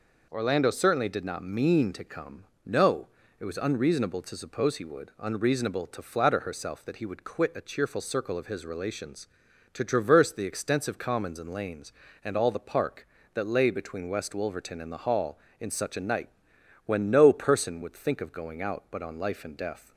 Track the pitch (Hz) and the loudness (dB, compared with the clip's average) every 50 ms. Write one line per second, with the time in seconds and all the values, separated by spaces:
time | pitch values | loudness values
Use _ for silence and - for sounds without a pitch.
0 | _ _ _ _ _ _ - 110 110 123 139 151 135 120 - - - 190 180 135 | _ _ _ _ _ _ -8 -4 0 2 2 4 4 4 2 6 4 4 4 4
1 | 117 101 92 104 90 92 90 82 92 92 98 113 131 160 175 160 127 98 87 - | 0 -2 -2 -4 -4 -4 -6 -6 -6 -6 -2 2 4 6 6 6 4 2 -2 -6
2 | 95 _ - - 76 71 71 - 95 _ _ _ _ - 101 139 190 170 98 76 | -12 _ -12 -14 -12 -14 -16 -18 -20 _ _ _ _ -2 2 4 4 4 4 0
3 | 64 _ _ _ _ _ _ _ - 98 87 - 123 143 143 110 123 156 175 143 | -8 _ _ _ _ _ _ _ -8 -8 -6 -2 -2 0 0 2 2 2 2 2
4 | 113 92 87 92 - - 104 95 98 82 - - 117 147 143 - 90 80 73 67 | 0 -2 -4 -8 -8 -8 -12 -12 -12 -10 -4 0 0 0 0 -2 -10 -10 -10 -12
5 | 69 - _ - 101 107 110 101 107 123 135 127 120 107 92 95 85 - - - | -12 -16 _ -8 -6 -4 -2 2 2 2 2 2 0 -2 -2 -4 -6 -6 -12 -16
6 | - - - 117 120 147 127 95 - 92 85 - - 87 76 - _ - 95 - | -16 -6 0 4 4 4 4 2 -2 -4 -8 -6 -8 -8 -8 -8 _ -12 -10 -8
7 | 113 95 90 - _ - - - 170 - - - - - - - 143 - - 104 | -8 -8 -8 -10 _ -12 0 0 0 0 0 -8 -12 -8 -2 -2 -2 -2 -2 -6
8 | - - - 131 123 - 92 87 80 - 107 87 82 80 82 82 92 107 - - | -6 -2 -4 -4 -2 -2 -6 -6 -4 -6 -8 -8 -6 -8 -6 -4 -4 -6 -6 -8
9 | 82 76 - - - _ _ _ _ _ _ _ _ _ _ - 123 - - 123 | -12 -12 -14 -18 -20 _ _ _ _ _ _ _ _ _ _ -6 -2 2 2 2
10 | 107 107 151 170 151 - - - 98 92 - - - - 143 151 - - 101 - | 6 8 8 8 8 6 0 -4 -6 -6 -6 -6 -2 0 0 0 0 -4 -6 -4
11 | - 123 123 117 104 90 82 82 82 82 87 101 101 92 82 73 - - _ - | -4 -2 -2 0 -2 -4 -6 -8 -10 -8 -6 -6 -6 -6 -8 -12 -16 -20 _ -20
12 | - - - - _ 107 95 104 113 120 104 - - - - 135 92 73 - - | -20 -20 -20 -12 _ -2 0 2 2 2 2 0 -10 -2 0 0 0 0 -4 -12
13 | - _ _ _ _ _ _ 113 104 104 117 127 131 120 92 98 - - - 98 | -20 _ _ _ _ _ _ -4 -2 0 2 4 4 4 2 -2 -8 -8 -10 -8
14 | 87 87 98 104 - - - 101 104 107 92 90 - - 87 82 80 82 82 80 | -6 -4 -4 -4 -4 -4 -4 -4 -4 -2 -4 -6 -8 -8 -10 -10 -8 -10 -10 -4
15 | - 120 120 107 87 73 73 _ _ _ _ _ 117 104 - - 104 90 - 92 | 0 0 0 0 0 -4 -8 _ _ _ _ _ -10 -8 -4 -4 -6 -4 -4 -6
16 | 92 104 120 92 - _ _ _ _ _ _ _ _ _ - - _ - 107 104 | -2 -2 -2 -4 -4 _ _ _ _ _ _ _ _ _ -20 -16 _ -2 0 0
17 | 104 101 113 139 156 147 139 - - - 143 - - 95 85 82 87 85 - - | 2 6 8 10 10 10 10 8 2 2 2 2 2 -6 -8 -10 -10 -12 -12 -6
18 | - 147 139 - 90 78 - 90 82 82 80 82 95 101 92 - _ _ - 95 | -4 -4 -2 -2 -6 -10 -8 -10 -10 -8 -8 -6 -4 -4 -6 -6 _ _ -10 -8
19 | 87 82 80 80 92 104 95 - - 80 73 - 92 85 80 - - _ _ | -8 -8 -8 -4 -4 -4 -4 -4 -10 -14 -10 -8 -8 -8 -8 -10 -18 _ _